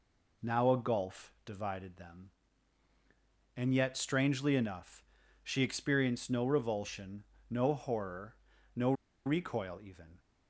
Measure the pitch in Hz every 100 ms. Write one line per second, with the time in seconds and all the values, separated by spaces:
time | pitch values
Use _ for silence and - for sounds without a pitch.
0 | _ _ _ _ 117 120 127 127 120 110
1 | 92 - - _ - 98 104 95 95 90
2 | 87 87 95 _ _ _ _ _ _ _
3 | _ _ _ _ _ - 127 131 131 -
4 | - 135 139 131 143 139 110 90 - -
5 | _ _ _ _ - 135 127 - - 139
6 | 131 120 - 123 123 143 117 107 104 -
7 | 95 101 - - _ 117 131 143 - 113
8 | 98 90 107 - _ _ _ - 123 135
9 | _ _ 135 160 175 117 95 90 104 87
10 | 80 90 _ _